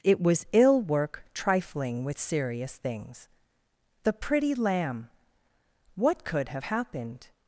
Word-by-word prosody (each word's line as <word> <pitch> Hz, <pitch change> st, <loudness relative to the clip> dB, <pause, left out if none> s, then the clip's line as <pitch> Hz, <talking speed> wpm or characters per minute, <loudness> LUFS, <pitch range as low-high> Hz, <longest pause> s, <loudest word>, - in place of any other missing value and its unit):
It 195 Hz, 0 st, +5 dB
was 170 Hz, -2 st, +2 dB
ill 255 Hz, +4 st, +8 dB
work 150 Hz, -6 st, -2 dB
trifling 145 Hz, -, -1 dB
with 145 Hz, +1 st, -5 dB
serious 130 Hz, -5 st, -3 dB
things. 120 Hz, -1 st, -9 dB, 0.8 s
The 220 Hz, -, +3 dB
pretty 290 Hz, +6 st, 0 dB
lamb! 175 Hz, -, -1 dB, 0.9 s
What 290 Hz, -, +1 dB
could 140 Hz, -5 st, -2 dB
have 135 Hz, -2 st, -7 dB
happened? 130 Hz, -, -6 dB
160 Hz, 120 wpm, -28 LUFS, 130-215 Hz, 0.9 s, ill